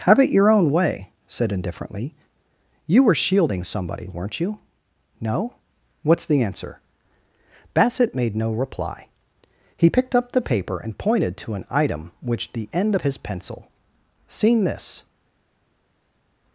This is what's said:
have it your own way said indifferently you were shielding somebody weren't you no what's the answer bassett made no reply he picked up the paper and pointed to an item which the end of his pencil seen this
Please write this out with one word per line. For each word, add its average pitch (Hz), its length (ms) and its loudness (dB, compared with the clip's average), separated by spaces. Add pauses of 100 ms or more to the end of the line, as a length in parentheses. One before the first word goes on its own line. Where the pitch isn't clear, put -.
have 220 120 8
it 269 140 4
your 196 180 6
own 196 220 4
way 151 400 0 (160)
said 113 240 -2
indifferently 98 640 -6 (720)
you 226 160 6
were 208 120 4
shielding 127 500 0
somebody 90 420 -4
weren't 90 320 -6
you 208 200 -4 (600)
no 127 360 -2 (480)
what's 160 220 2
the 143 160 2
answer 87 380 -4 (960)
bassett 233 420 2
made 117 220 0
no 113 160 -2
reply 110 540 -6 (680)
he 170 120 4
picked 254 280 2
up 240 180 0
the 262 100 2
paper 98 340 -2
and - 220 -8
pointed 175 380 0
to - 180 -8
an 92 160 -6
item 101 400 -2 (100)
which 120 320 -6
the 113 200 -8
end 202 220 0
of 202 100 -2
his 139 140 -2
pencil - 540 -10 (560)
seen 220 380 2
this - 400 -6 (1500)